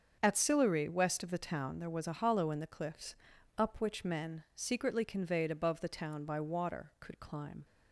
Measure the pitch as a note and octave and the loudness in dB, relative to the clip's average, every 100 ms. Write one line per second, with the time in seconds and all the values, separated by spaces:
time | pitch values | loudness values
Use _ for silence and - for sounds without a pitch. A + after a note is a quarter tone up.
0 | _ _ G#3 - - D4 B3 D#3+ D3+ F3 | _ _ 2 4 4 6 6 4 2 4
1 | F3+ - F3 F3 - D#3 C3 D#3+ E3+ E3 | 4 2 -2 -4 -2 -2 -2 -4 -4 -4
2 | D#3+ D#3 A#3 A3 D#3 D3+ D#3 - D#3 - | -4 0 2 4 2 0 -6 -6 -6 -6
3 | - - - - - - A3 - G#3+ - | -14 -14 -20 -20 -12 -2 -2 0 -4 -2
4 | F#3 D#3+ D#3+ D#3+ - - - A#3+ C4+ A#3 | -2 -2 -2 -8 -12 -10 -2 0 2 0
5 | A3 G3 F3 E3+ D#3+ D#3 E3 D#3+ E3+ - | -2 -2 0 2 2 2 0 0 -4 -4
6 | D#3 D3+ D3 D3+ D#3 E3+ F3 - D3+ _ | -6 -6 -4 -4 -2 -2 -2 -4 -12 _
7 | - - - D3+ C#3+ - C#3+ _ _ | -16 -14 -10 -8 -8 -12 -16 _ _